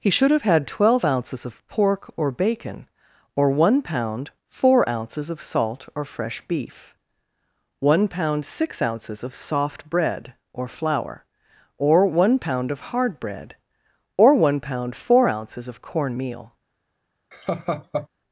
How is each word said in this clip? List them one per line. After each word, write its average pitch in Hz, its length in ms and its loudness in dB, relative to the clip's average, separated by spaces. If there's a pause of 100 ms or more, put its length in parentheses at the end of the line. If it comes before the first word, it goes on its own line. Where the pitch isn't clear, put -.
He 214 80 2
should 254 220 2
have 302 120 2
had 160 240 2
twelve 214 400 2
ounces 131 400 -2
of - 220 -12
pork 196 500 -2
or 147 140 0
bacon, 156 580 -4 (460)
or 143 160 2
one 180 320 4
pound 123 480 -4 (160)
four 262 420 4
ounces 117 400 -6
of 165 140 -8
salt 120 540 -2
or 147 80 -6
fresh 117 420 -8
beef; - 480 -8 (880)
one 160 260 4
pound 156 400 -4
six - 340 -6
ounces 113 440 -4
of 131 100 -8
soft - 560 -4
bread 151 440 -2 (180)
or 127 160 -6
flour, - 560 -4 (540)
or 160 280 6
one 185 320 4
pound 127 320 -2
of - 240 -8
hard 240 240 -2
bread, 98 380 -10 (600)
or 262 200 8
one 147 240 4
pound 123 340 -6
four 247 340 4
ounces 110 380 -6
of 123 160 -12
corn 135 340 -4
meal. 120 400 -8 (1800)